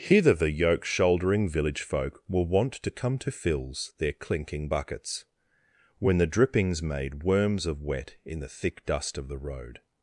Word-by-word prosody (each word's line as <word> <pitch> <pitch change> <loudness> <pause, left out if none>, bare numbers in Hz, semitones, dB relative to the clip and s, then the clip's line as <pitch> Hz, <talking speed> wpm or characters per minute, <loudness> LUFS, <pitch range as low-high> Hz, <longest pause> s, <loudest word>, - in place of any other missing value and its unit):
Hither 200 +4 +8
the 80 -2 +1
yoke 85 +2 +3
shouldering 95 +4 +3
village 75 -3 -1
folk - - -4
were 90 -1 +1
wont 95 +9 +2
to - - -5
come 130 +1 -2
to 140 - -4
fills 70 - -3
their - - 0
clinking 75 0 -5
buckets; 75 -1 -4 0.7
when 95 -2 +4
the 85 - +6
drippings 95 -2 +3
made 70 -1 -5
worms 100 -2 +3
of 75 -3 -3
wet 75 - -6
in 80 0 -8
the 70 - -8
thick - - -6
dust - - -2
of 70 - -7
the 70 0 -8
road. 65 -4 -11
85 Hz, 175 wpm, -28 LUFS, 75-95 Hz, 0.7 s, Hither